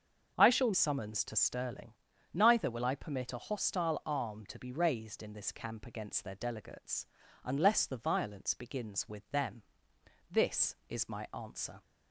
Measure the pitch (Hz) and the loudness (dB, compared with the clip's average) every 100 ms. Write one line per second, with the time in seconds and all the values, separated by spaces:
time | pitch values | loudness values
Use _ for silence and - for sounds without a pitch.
0 | _ _ _ - 220 247 247 190 156 143 | _ _ _ 6 6 8 2 4 2 0
1 | 107 107 - 110 - 123 127 110 117 - | -2 -4 -2 0 0 0 -2 -4 -12 -20
2 | _ _ _ 160 220 240 135 117 123 139 | _ _ _ 4 6 6 2 2 0 0
3 | - 139 123 123 - 208 - 185 170 156 | -2 -4 -2 -6 -4 -2 0 0 0 0
4 | - 147 113 107 107 - 127 131 170 120 | 0 -2 -2 -6 -10 -8 -6 2 2 2
5 | 110 - 107 107 - - 113 113 127 110 | -4 -8 -8 -6 -6 -6 -6 -6 -8 -6
6 | 104 - 95 98 120 113 - - - - | -6 -6 -6 -4 -4 -4 -8 -14 -8 -8
7 | - _ - - - 139 180 208 - 120 | -8 _ -20 -10 -4 4 4 4 -2 -2
8 | 156 185 117 101 - - 123 131 110 98 | 0 0 -2 -6 -6 -6 -4 -6 -4 -6
9 | - 104 _ 143 123 113 _ _ _ _ | -6 -10 _ -2 -2 -6 _ _ _ _
10 | - _ _ 180 156 - - - _ 120 | -20 _ _ 2 2 2 -2 -4 _ -4
11 | - 104 - - 110 123 - 101 _ _ | -2 -4 -6 -8 -8 -8 -8 -10 _ _
12 | _ | _